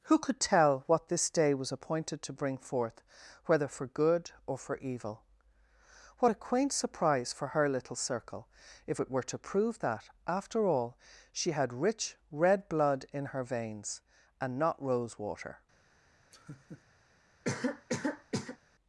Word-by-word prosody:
Who 315 - +8
could 280 -3 -3
tell 150 - +6
what 165 -1 +4
this 175 -2 +3
day 155 -4 +5
was 135 -2 -3
appointed 160 +3 -4
to 145 - -6
bring 135 -1 -3
forth, 120 -3 -4 0.4
whether 155 -3 +4
for 135 +2 -7
good 160 +6 +2 0.2
or 135 - -3
for - - -6
evil? 115 -5 -8 0.9
What 245 -2 +7
a 215 - -2
quaint 260 +2 +2
surprise 155 - +2
for 145 - -5
her 145 +2 +3
little 130 -3 -3
circle - - -4 0.4
if - - -1
it - - -2
were 130 -2 -1
to - - -5
prove 220 +3 0
that, - - -3 0.2
after 195 +5 0
all, 125 -7 +1 0.4
she 175 - 0
had 135 -5 0
rich, 210 - 0
red 185 +6 +4
blood 145 -5 +2
in 140 0 -5
her 135 -1 -4
veins, 110 -4 -5 0.4
and 130 -1 -3
not 160 0 +2
rose 120 -4 -1
water! 105 0 -8
145 Hz, 145 wpm, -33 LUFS, 130-175 Hz, 0.9 s, Who